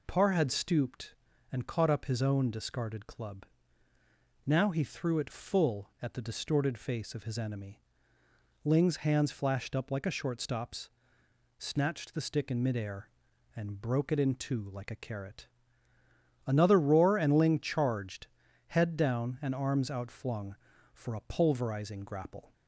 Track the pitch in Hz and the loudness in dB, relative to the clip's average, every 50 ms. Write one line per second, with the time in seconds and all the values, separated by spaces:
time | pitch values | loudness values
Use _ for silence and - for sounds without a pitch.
0 | _ - - 180 202 202 185 170 156 131 - - - - 175 151 135 - - _ | _ -2 2 2 4 4 4 2 2 2 0 -4 0 2 2 2 2 0 -4 _
1 | - - _ _ _ _ _ _ _ _ - 127 117 - - - 165 156 147 - | -18 -18 _ _ _ _ _ _ _ _ -6 -6 -6 -4 0 2 2 2 2 0
2 | - - 127 117 135 139 139 139 131 120 107 110 - - - 127 117 110 110 107 | 0 -2 0 0 2 2 2 2 2 0 -2 -4 -8 -6 -6 -6 -6 -6 -6 -10
3 | - - - - 113 104 98 98 - _ _ _ _ _ _ _ _ _ _ _ | -12 -14 -12 -10 -10 -10 -10 -14 -16 _ _ _ _ _ _ _ _ _ _ _
4 | _ _ _ _ _ _ _ _ _ 131 147 165 202 208 160 156 139 - - - | _ _ _ _ _ _ _ _ _ 2 2 2 2 2 0 -2 -2 -4 -6 -4
5 | - 170 165 156 143 - - - - - - 190 170 127 107 101 101 _ _ _ | -2 0 0 0 -2 -4 -10 -16 -10 0 2 2 2 2 0 -4 -10 _ _ _
6 | - 113 - 120 110 117 110 - - - 156 143 139 139 120 - - - 123 113 | -10 -8 -8 -6 -8 -6 -8 -8 -4 0 0 0 2 0 -4 -4 -6 -6 -4 -4
7 | 104 - - 113 - 113 107 117 110 107 104 98 98 98 101 _ _ _ _ _ | -6 -8 -12 -10 -8 -6 -6 -4 -4 -6 -6 -8 -10 -12 -16 _ _ _ _ _
8 | _ _ _ _ _ _ _ _ _ _ _ _ _ 147 156 165 175 185 156 - | _ _ _ _ _ _ _ _ _ _ _ _ _ 4 4 6 6 4 2 0
9 | - 151 151 151 147 139 - - 147 135 135 123 - - - 131 127 - 135 135 | 0 2 4 4 2 2 0 -2 0 0 0 -2 -4 -4 -4 -4 -2 -2 -4 -2
10 | - 190 165 - - 135 123 - - - 127 113 120 - - - - _ _ _ | -2 -4 -4 -2 -4 -6 -6 -6 -6 -4 -4 -6 -6 -8 -10 -14 -14 _ _ _
11 | _ _ _ _ _ _ _ _ _ _ _ _ - - - 147 143 156 156 - | _ _ _ _ _ _ _ _ _ _ _ _ -12 -4 -2 0 0 0 -2 -4
12 | - - _ 156 - - - 151 135 - 127 120 123 131 123 120 107 104 101 98 | -12 -8 _ -6 -6 -2 -2 -2 -2 0 -2 0 2 2 0 0 -4 -4 -6 -10
13 | - _ _ _ _ _ _ _ _ _ _ 120 104 104 101 101 104 113 127 143 | -12 _ _ _ _ _ _ _ _ _ _ -10 -8 -8 -8 -6 -4 0 0 0
14 | 139 - 156 143 139 135 127 - - - 135 113 101 101 95 98 104 - 113 _ | 0 0 0 2 2 2 0 -2 -4 -4 -4 -4 -4 -6 -10 -12 -10 -10 -12 _
15 | - - 113 101 95 98 - - - _ _ _ _ _ _ _ _ _ _ _ | -10 -10 -10 -10 -10 -12 -14 -18 -20 _ _ _ _ _ _ _ _ _ _ _
16 | _ _ _ _ _ _ _ _ _ - 135 147 170 185 208 185 147 139 151 160 | _ _ _ _ _ _ _ _ _ 2 4 6 6 8 6 6 6 6 6 8
17 | 170 185 208 202 165 143 143 156 160 160 160 147 - - - 165 147 127 113 101 | 8 6 4 4 4 6 6 6 6 6 4 2 0 -4 0 0 2 2 0 -2
18 | 98 95 - - - _ _ _ _ _ _ _ _ _ - 165 175 170 165 151 | -6 -10 -12 -16 -18 _ _ _ _ _ _ _ _ _ 2 2 2 2 2 2
19 | 160 135 123 117 117 123 127 127 - 131 131 131 139 139 139 139 131 127 143 123 | 2 2 2 0 -2 -2 -4 -4 -4 -4 -2 -2 0 2 2 2 0 0 -2 -6
20 | 123 117 - - - 127 117 104 101 98 98 _ _ _ _ _ _ _ _ - | -6 -8 -12 -6 -4 -4 -4 -4 -6 -8 -10 _ _ _ _ _ _ _ _ -12
21 | - - 113 104 _ _ - - 170 156 143 120 123 113 107 104 104 101 104 98 | -8 -8 -8 -8 _ _ 0 2 4 4 4 2 0 -2 -2 -4 -6 -8 -8 -10
22 | 98 - 104 95 95 - - 101 - - _ _ _ | -8 -8 -8 -8 -8 -10 -14 -16 -16 -18 _ _ _